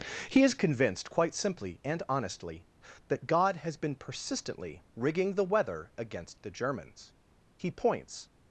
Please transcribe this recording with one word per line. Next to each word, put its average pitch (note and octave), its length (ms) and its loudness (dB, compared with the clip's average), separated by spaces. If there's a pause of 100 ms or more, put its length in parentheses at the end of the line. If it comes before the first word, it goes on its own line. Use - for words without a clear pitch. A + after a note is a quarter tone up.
(280)
He C4+ 120 8
is C4+ 140 8
convinced B2+ 560 2
quite E3 240 2
simply F#3 480 -4
and D#3 260 -2
honestly F#2 560 -4 (440)
that C3 180 0
God F3+ 300 4
has D#3 200 -6
been D3+ 160 -2
persistently - 880 -8 (140)
rigging D#3+ 400 0
the G3 100 2
weather B2+ 500 -2
against G2+ 460 -10
the G#2+ 80 -10
Germans. A2+ 640 -6 (420)
He - 140 -4
points - 600 -2 (220)